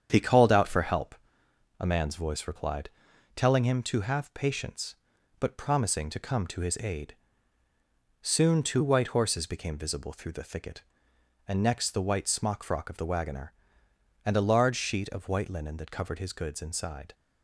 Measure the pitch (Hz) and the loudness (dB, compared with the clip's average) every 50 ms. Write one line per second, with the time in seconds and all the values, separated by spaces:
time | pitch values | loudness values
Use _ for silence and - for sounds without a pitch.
0 | _ _ - 107 - - 127 127 120 107 110 101 98 - - 90 85 - 92 78 | _ _ 4 4 4 8 8 8 10 10 8 6 4 4 0 -2 0 0 -2 -2
1 | - _ - _ _ _ _ _ _ _ _ _ _ _ _ _ 95 90 87 85 | -4 _ -14 _ _ _ _ _ _ _ _ _ _ _ _ _ 0 0 2 2
2 | 78 78 78 - 82 78 76 - - - - - - 76 73 71 - - _ _ | 0 -2 -4 -4 -4 -4 -4 -4 -6 -8 -8 -6 -6 -4 -4 -6 -8 -12 _ _
3 | _ _ _ _ _ _ _ - 131 127 135 131 120 123 127 127 117 - - 113 | _ _ _ _ _ _ _ 2 4 4 6 6 4 4 2 0 0 0 -2 -2
4 | 95 117 135 147 135 - _ - - 139 135 - - - - - - - - _ | 0 0 -2 -2 -4 -8 _ -2 -2 -2 -2 -2 -8 -8 -8 -10 -10 -10 -12 _
5 | _ _ _ _ _ _ _ _ - - - - - - 143 143 117 - - - | _ _ _ _ _ _ _ _ -4 -4 -4 -6 -2 0 2 2 2 0 -2 -2
6 | 76 78 - - - - 131 117 90 82 - - 87 87 - - - 107 87 73 | -4 -6 -6 -8 -6 -2 -2 -2 -2 -2 -4 -4 -2 -2 -4 -4 -4 -4 -4 -6
7 | 73 - - _ _ _ _ _ _ _ _ _ _ _ _ _ _ _ _ _ | -8 -12 -16 _ _ _ _ _ _ _ _ _ _ _ _ _ _ _ _ _
8 | _ _ _ _ - - - - 160 165 165 160 139 - - 127 147 139 139 127 | _ _ _ _ -4 -2 2 4 6 6 6 4 2 2 2 2 4 4 4 4
9 | 123 - - 120 113 - - 87 78 - 85 - - 85 76 73 78 76 - 71 | 4 2 2 2 2 2 0 -4 -4 -6 -6 -6 -4 -6 -6 -4 -6 -6 -6 -6
10 | - 76 73 - - 82 82 - - - - 85 - - - - _ _ _ _ | -8 -10 -12 -10 -12 -10 -10 -10 -10 -8 -10 -10 -10 -10 -14 -14 _ _ _ _
11 | _ _ _ _ _ _ _ _ _ - 98 95 104 117 120 120 - - - 104 | _ _ _ _ _ _ _ _ _ -2 0 2 2 2 2 0 -4 -4 -2 -2
12 | 92 98 101 98 - - - - - 107 101 - - - 90 78 - - 82 - | 0 0 0 0 0 -2 -4 -2 -2 -2 -4 -4 -4 -4 -4 -4 -4 -10 -8 -8
13 | 87 82 90 85 82 76 71 67 67 - _ _ _ _ _ _ _ _ _ _ | -4 -2 -2 -2 -2 -4 -6 -10 -10 -12 _ _ _ _ _ _ _ _ _ _
14 | _ _ _ _ _ 110 101 104 101 101 110 117 123 127 123 - - - - 98 | _ _ _ _ _ 0 2 2 4 4 4 4 4 4 0 -2 -4 -2 -2 -4
15 | 98 - - 101 - - 95 98 - - 92 82 76 76 78 80 78 - - - | -4 -4 -8 -10 -4 -2 -2 -2 -2 -4 -6 -6 -6 -6 -8 -8 -10 -10 -8 -8
16 | 90 - - - 95 90 - - 87 76 71 - 80 78 85 - - 82 76 69 | -6 -6 -6 -8 -8 -10 -8 -8 -8 -8 -8 -8 -10 -8 -6 -6 -6 -8 -10 -12
17 | 71 - - _ _ _ _ _ | -14 -16 -20 _ _ _ _ _